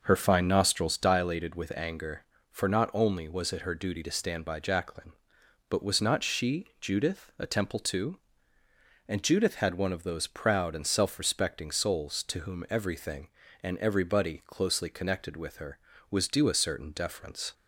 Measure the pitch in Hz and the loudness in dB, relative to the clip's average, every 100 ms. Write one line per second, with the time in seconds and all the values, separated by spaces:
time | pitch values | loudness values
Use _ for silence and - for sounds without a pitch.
0 | - 120 - 90 90 95 98 - 90 - | 6 4 6 4 6 6 6 2 -2 2
1 | 95 92 90 85 85 85 80 - 82 80 | 4 4 2 -2 -4 -6 -8 -6 -6 -6
2 | 78 76 _ _ _ - 98 107 113 101 | -8 -10 _ _ _ -2 2 4 2 2
3 | 110 92 80 90 85 82 92 82 95 82 | 2 2 -4 -4 -4 -4 -4 -4 -4 -4
4 | 80 - 92 82 80 78 87 92 - - | -6 -4 -4 -4 -6 -6 0 0 -2 -16
5 | - - _ _ _ _ _ 92 101 98 | -20 -20 _ _ _ _ _ -2 0 2
6 | 107 143 - - 123 156 - _ - 98 | 2 2 0 -2 -2 -2 -8 _ -2 2
7 | 147 190 - - - 107 101 110 - 92 | 0 -2 -14 -10 -2 -2 0 -2 -2 -2
8 | 113 190 _ _ _ _ _ _ _ _ | -4 -8 _ _ _ _ _ _ _ _
9 | - 104 - 180 120 - 98 90 95 87 | -6 -2 2 4 4 2 0 2 0 0
10 | 90 82 - - 110 101 87 78 73 - | -4 -4 -6 0 2 2 0 -4 -2 2
11 | 101 - - - 92 - - - 107 87 | 2 2 -4 0 -2 -2 -6 0 2 0
12 | 73 - - 92 80 87 87 113 98 80 | -2 -6 -4 -6 -6 -8 -2 -2 0 -4
13 | - 71 - _ - - 92 92 110 101 | -6 -8 -12 _ -20 -10 -6 0 2 2
14 | 87 104 85 78 - - 95 - 87 - | 2 2 2 -6 -16 -2 0 0 -2 -4
15 | 90 95 - 80 76 - 73 - _ - | -2 -2 -4 -10 -10 -10 -12 -14 _ -20
16 | _ 98 - 143 139 - - 78 76 76 | _ 0 2 4 4 4 0 -2 -8 -6
17 | 85 - - - - - | -6 -6 -14 -10 -10 -10